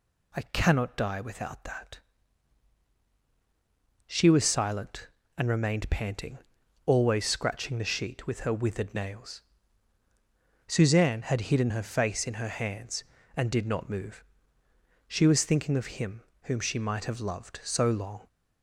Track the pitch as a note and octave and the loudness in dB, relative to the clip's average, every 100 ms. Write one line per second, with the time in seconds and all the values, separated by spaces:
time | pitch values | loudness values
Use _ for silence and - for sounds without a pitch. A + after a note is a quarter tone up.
0 | _ _ _ - - - F#3 C#3 B2 - | _ _ _ -10 -6 2 4 4 2 -2
1 | G#2 G2 G#2+ - G#2 - - - - - | -4 -4 -10 -10 -10 -10 -12 -14 -14 -20
2 | _ _ _ _ _ _ _ _ _ _ | _ _ _ _ _ _ _ _ _ _
3 | _ _ _ _ _ _ _ _ _ _ | _ _ _ _ _ _ _ _ _ _
4 | _ - E3+ D#3 - - G#2 G#2 - - | _ 4 6 8 4 0 0 -4 -8 -14
5 | - _ _ - A#2+ A2+ A2 G#2+ - - | -18 _ _ -4 0 2 0 -2 -2 -2
6 | G#2 G2+ - B2+ _ _ _ _ - B2+ | -2 -6 -12 -14 _ _ _ _ 2 4
7 | A#2+ G#2+ - - A#2 - - A#2+ G2+ - | 6 2 0 -2 -2 -4 -6 -4 -4 -4
8 | G2 - - A#2+ A#2+ A2 A#2 - G2 G#2+ | -6 -8 -8 -4 -2 0 0 -2 -4 -4
9 | G2 G#2 - - _ _ _ _ _ _ | -8 -10 -14 -16 _ _ _ _ _ _
10 | _ _ _ _ _ _ - - D3+ E3 | _ _ _ _ _ _ -4 4 6 6
11 | D#3+ A2+ - B2+ G2+ C#3 B2 A2 G#2 - | 4 0 -2 -2 2 2 2 -2 -4 0
12 | A2 G2 - A2 A2+ - A2 G2+ A#2 - | 0 -2 -6 -6 -8 -4 -6 -6 -10 -12
13 | - _ _ - A#2 A#2 A2 G2 - G2+ | -12 _ _ -4 0 0 0 -4 -4 -6
14 | G#2 - _ _ _ _ _ _ _ _ | -6 -14 _ _ _ _ _ _ _ _
15 | _ - D#3 D3 - D3+ - C3+ - - | _ 4 6 6 4 0 2 0 -2 -8
16 | A2 A2 _ _ - B2 - A#2+ G#2+ G#2+ | -8 -8 _ _ -6 -4 -2 -2 -2 -2
17 | - A#2 G#2 F2+ - - - - A#2+ A2 | -4 -6 -6 -6 -12 -14 -6 2 2 2
18 | G2 G#2 - _ _ _ | -4 -10 -18 _ _ _